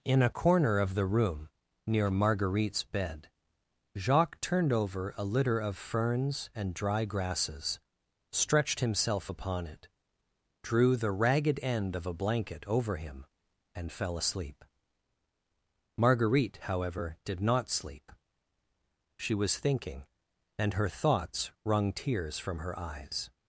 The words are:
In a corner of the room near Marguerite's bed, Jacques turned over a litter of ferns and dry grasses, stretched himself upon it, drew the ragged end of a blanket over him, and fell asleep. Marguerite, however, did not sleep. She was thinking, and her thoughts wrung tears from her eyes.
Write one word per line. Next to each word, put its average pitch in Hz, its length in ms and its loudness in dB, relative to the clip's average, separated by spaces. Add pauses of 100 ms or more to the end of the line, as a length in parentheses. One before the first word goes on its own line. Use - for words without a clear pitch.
In 131 200 4
a 120 80 4
corner 156 480 4
of 95 160 0
the 98 100 2
room 95 440 0 (360)
near 107 240 2
Marguerite's 101 760 2
bed, 90 460 -6 (680)
Jacques 131 460 2
turned 175 320 2
over 98 420 0
a 104 80 -4
litter 113 360 2
of 104 180 -4
ferns 120 800 -2
and 98 180 -4
dry 104 320 0
grasses, 92 760 -4 (520)
stretched - 480 2
himself 107 500 0
upon 90 400 -4
it, - 220 -16 (760)
drew 123 320 4
the 113 160 0
ragged 135 520 2
end 104 340 -2
of 87 100 -4
a 90 60 -2
blanket 98 560 -2
over 110 260 0
him, 71 320 -8 (480)
and 85 160 -6
fell 87 280 -4
asleep. 80 480 -6 (1300)
Marguerite, 117 680 4
however, 87 600 -4
did 92 180 -6
not 117 300 0
sleep. - 400 -8 (1040)
She - 180 -4
was 101 240 0
thinking, 87 480 -2 (520)
and 104 140 0
her 95 160 0
thoughts - 640 -2 (100)
wrung 104 300 2
tears 90 440 -4
from 87 220 -6
her 85 180 -6
eyes. 73 540 -8 (180)